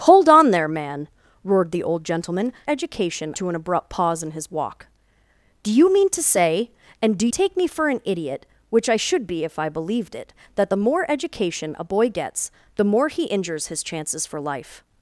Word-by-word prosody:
"Hold 365 +2 +9
on 315 -2 +10
there, 170 -6 +3
man," 150 -1 -6 0.3
roared 185 -3 +2
the 175 - -3
old 165 0 -2
gentleman, 175 +8 -3 0.2
education 195 - -3
to 185 -2 -4
an 170 - -3
abrupt 170 +1 -3
pause 170 -2 -1
in 155 - -8
his 155 -1 -9
walk, - - -7 0.7
"do 210 - -2
you 340 - +7
mean 395 -1 +5
to 340 -3 0
say, 195 - +3 0.3
and 220 -1 +2
do 225 +5 +1
take 375 +10 0
me 360 -1 +2
for 310 -1 -1
an 250 -4 -1
idiot, 165 -8 -5 0.2
which 230 +1 +2
I 230 - +4
should 240 - 0
be 170 -2 -5
if 160 -1 -7
I 155 - -1
believed 165 +7 -5
it, - - -14 0.2
that 200 -1 +1
the 195 - 0
more 295 - +1
education 195 - -3
a 170 - -7
boy 215 +7 +1
gets, 175 -5 -4 0.2
the 210 - +2
more 225 +9 +3
he 335 +2 -3
injures 175 - -3
his 160 -1 -4
chances 155 -1 -4
for 155 - -9
life?" 145 -1 -9
195 Hz, 205 wpm, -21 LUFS, 160-250 Hz, 0.7 s, on